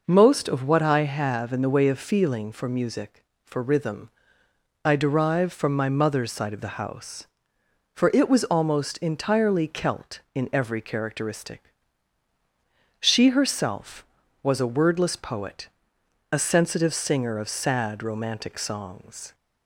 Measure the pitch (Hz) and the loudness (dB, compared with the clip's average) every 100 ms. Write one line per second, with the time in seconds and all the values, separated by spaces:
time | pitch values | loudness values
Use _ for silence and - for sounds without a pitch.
0 | - 185 226 285 - 131 131 160 156 147 | 4 8 8 6 -2 -4 2 2 4 2
1 | 147 143 139 120 120 127 131 143 139 131 | 2 -2 -2 -2 -2 -2 2 4 4 2
2 | - 208 170 120 107 - 123 123 120 110 | -2 0 2 0 -6 -8 -4 -4 -4 -6
3 | 104 _ _ _ _ 127 123 147 117 101 | -12 _ _ _ _ -6 0 0 0 -8
4 | 107 _ _ _ _ _ _ _ 151 147 | -12 _ _ _ _ _ _ _ 0 2
5 | 143 156 156 165 180 - 147 139 135 139 | 2 2 2 0 -2 -2 -2 0 0 2
6 | 151 139 117 - 104 104 110 - 104 107 | 2 2 -4 -6 -6 -6 -10 -8 -8 -10
7 | - - - _ _ _ _ _ _ - | -16 -18 -20 _ _ _ _ _ _ 0
8 | 180 240 - 262 - 170 160 147 143 - | 2 4 4 4 4 0 2 0 -2 -6
9 | 170 151 - 220 214 185 156 - 156 107 | -4 -4 0 2 2 2 -2 -2 -4 -4
10 | - - _ 139 123 139 117 113 - 113 | -10 -20 _ -6 -2 -2 -2 -6 -4 -6
11 | 110 - 110 107 - 110 _ _ _ _ | -6 -6 -8 -8 -14 -16 _ _ _ _
12 | _ _ _ _ _ _ _ _ _ _ | _ _ _ _ _ _ _ _ _ _
13 | - - 254 254 269 - 135 101 - - | 0 6 6 4 0 0 -4 -4 -12 -20
14 | _ _ _ _ 139 131 127 123 165 175 | _ _ _ _ -2 0 0 2 2 2
15 | 175 - - 110 98 - - _ _ _ | -2 -2 -8 -8 -8 -12 -20 _ _ _
16 | _ _ _ 143 - 175 170 180 160 - | _ _ _ -4 2 4 4 2 0 0
17 | - 143 120 107 107 - 143 127 110 107 | -2 0 0 -4 -6 -4 -2 0 -2 -4
18 | 110 110 113 113 - - - 104 95 92 | -6 -4 -6 -6 -10 -8 -8 -6 -8 -14
19 | - - - _ _ _ | -18 -18 -18 _ _ _